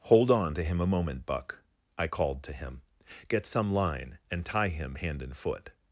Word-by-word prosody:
"Hold 120 +3 +9
on 100 -11 +4
to 90 - -1
him 85 +2 0
a 85 - +2
moment, 85 -9 0
Buck!" - - -5 0.3
I - - +1
called 70 0 -1
to - - -8
him. 65 -1 -11 0.5
"Get - - +1
some 105 -3 +2
line, 75 -11 0
and 85 -1 -3
tie 105 -3 +2
him 75 -5 -6
hand 75 -2 -4
and 65 0 -10
foot!" - - -5
85 Hz, 205 wpm, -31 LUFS, 65-100 Hz, 0.5 s, Hold